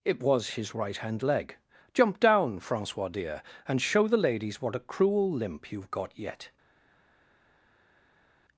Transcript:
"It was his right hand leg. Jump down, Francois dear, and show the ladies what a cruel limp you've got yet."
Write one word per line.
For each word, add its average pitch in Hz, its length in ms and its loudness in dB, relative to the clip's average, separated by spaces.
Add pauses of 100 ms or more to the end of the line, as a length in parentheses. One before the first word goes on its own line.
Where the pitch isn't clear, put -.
"It 180 160 0
was 131 300 2
his 110 240 -6
right 101 220 -4
hand 110 260 -4
leg. 127 340 -2 (360)
Jump 220 260 4
down, 185 400 4
Francois 101 500 -4
dear, 85 320 -6 (260)
and 131 140 0
show 208 260 2
the 226 100 2
ladies 110 440 -2
what 117 140 -4
a 123 40 -4
cruel 196 520 2
limp 104 400 -6
you've 101 200 -10
got 95 260 -6
yet." - 340 -12 (2000)